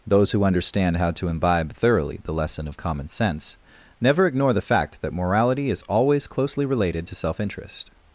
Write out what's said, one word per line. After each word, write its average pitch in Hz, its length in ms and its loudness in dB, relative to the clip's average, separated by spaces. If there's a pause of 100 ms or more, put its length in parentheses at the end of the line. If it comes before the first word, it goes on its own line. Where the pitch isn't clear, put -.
"Those 98 260 4
who 101 120 2
understand 90 540 2
how 87 140 2
to 87 160 -4
imbibe 82 480 0
thoroughly 90 500 0
the - 80 -8
lesson 78 340 -2
of 73 100 -10
common 76 320 -6
sense, - 500 -2 (420)
never 147 260 4
ignore 135 280 2
the 98 80 2
fact - 420 0
that 73 120 -6
morality 117 560 0
is 95 140 -2
always 139 440 2
closely 143 380 -2
related 90 420 0
to - 100 -10
self - 240 -2
interest. - 520 -8 (240)